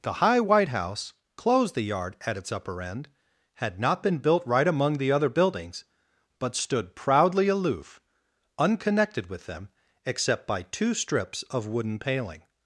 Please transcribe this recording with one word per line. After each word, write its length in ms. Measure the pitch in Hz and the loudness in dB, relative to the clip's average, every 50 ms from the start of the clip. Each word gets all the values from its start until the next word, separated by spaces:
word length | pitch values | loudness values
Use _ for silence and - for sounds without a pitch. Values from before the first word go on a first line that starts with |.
| - | -6
The 100 | 117 98 | -6 -2
high 260 | - - 214 247 247 | 2 4 4 4 4
white 300 | 233 190 208 214 196 151 | 4 4 4 4 4 2
house 440 | 123 101 87 87 104 - - - - _ _ _ _ | 0 -2 -4 -4 -6 -8 -10 -12 -16 _ _ _ _
closed 400 | - - 233 247 262 254 196 - | -4 0 2 4 4 2 2 -2
the 60 | 127 | -2
yard 340 | 110 104 104 95 90 92 98 _ | -2 -2 -2 -4 -4 -6 -10 _
at 160 | - - 107 | -6 -6 -6
its 140 | 95 92 - | -6 -6 -6
upper 300 | 113 98 - - 90 90 | -6 -6 -6 -6 -8 -6
end, 280 | 90 90 95 123 151 - _ _ _ _ _ _ _ _ _ | -6 -6 -8 -10 -12 -14 _ _ _ _ _ _ _ _ _
had 240 | - 127 110 90 90 | -6 -6 -6 -4 -2
not 240 | 117 135 185 185 - | 0 0 0 0 0
been 140 | 202 180 | -2 -2
built 280 | 143 - 151 165 175 - | 2 4 2 2 2 2
right 220 | 120 120 127 147 | 2 2 4 4
among 300 | 180 165 139 139 147 151 | 4 2 2 2 0 0
the 140 | 139 135 131 | 0 0 2
other 180 | 139 143 151 135 | 2 2 2 2
buildings, 540 | 120 160 180 190 - 92 85 85 - - - _ _ _ _ _ _ _ _ _ _ _ | 4 2 2 2 2 -4 -12 -12 -14 -16 -18 _ _ _ _ _ _ _ _ _ _ _
but 160 | 127 123 - | -6 -4 -4
stood 400 | - - - 139 117 101 87 _ | -4 -2 0 0 -2 -2 -4 _
proudly 520 | - - 139 135 143 170 185 180 190 196 | -6 0 4 6 6 6 4 4 2 2
aloof, 520 | 196 196 196 185 165 110 78 71 - - - _ _ _ _ _ _ _ _ _ _ _ | 2 2 0 0 -2 -2 -2 -6 -16 -20 -20 _ _ _ _ _ _ _ _ _ _ _
unconnected 680 | - 147 190 226 190 - 208 208 208 214 208 - 123 95 90 | 0 2 2 2 0 0 0 2 2 2 2 -2 -8 -6 -6
with 160 | 95 90 - | -10 -10 -10
them 240 | - 85 78 98 - _ _ _ _ _ _ _ | -10 -10 -10 -12 -16 _ _ _ _ _ _ _
except 420 | 131 123 - - - 120 - - | -6 -4 -2 0 0 0 0 0
by 160 | - 107 92 90 | -4 -4 -4 -4
two 300 | _ - - 214 233 220 | _ -4 -2 -2 0 0
strips 500 | - - - 151 117 95 - - - - | -2 -4 -2 -2 -2 -2 -4 -8 -12 -10
of 240 | _ - 123 107 | _ -6 -4 -4
wooden 320 | 107 110 120 110 110 107 107 | -2 -4 -2 -2 -2 -6 -4
paling. 440 | - 139 135 135 120 92 78 76 _ _ _ _ _ | -4 -4 -4 -4 -4 -8 -12 -16 _ _ _ _ _